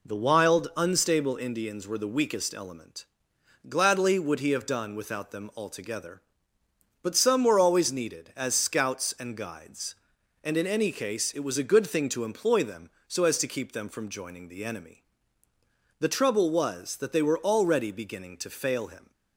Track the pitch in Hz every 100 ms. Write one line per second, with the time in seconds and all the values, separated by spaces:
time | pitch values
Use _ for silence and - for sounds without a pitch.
0 | - 104 123 160 165 170 143 160 175 175
1 | - 160 139 123 123 113 110 104 95 110
2 | 104 127 151 104 - 104 95 82 87 -
3 | - _ _ _ _ _ 127 143 196 190
4 | 190 190 147 143 143 135 127 127 107 104
5 | 107 107 101 101 104 - 101 - 95 110
6 | 85 95 _ _ _ _ _ _ _ _
7 | 180 175 254 262 240 208 180 180 151 131
8 | 113 85 82 - 131 - - 156 131 127
9 | - - 123 110 95 80 85 101 - -
10 | _ _ _ _ 156 156 180 220 208 -
11 | 107 110 - 143 139 131 131 214 202 165
12 | 139 123 113 104 220 226 120 85 85 _
13 | _ - 170 147 143 139 117 117 104 -
14 | 107 101 90 90 87 90 110 113 82 -
15 | _ _ _ _ _ _ _ _ _ _
16 | 156 - 269 214 170 165 131 90 - -
17 | 135 165 151 165 190 220 180 151 110 98
18 | 104 98 92 90 98 - 135 123 104 90
19 | _ _ _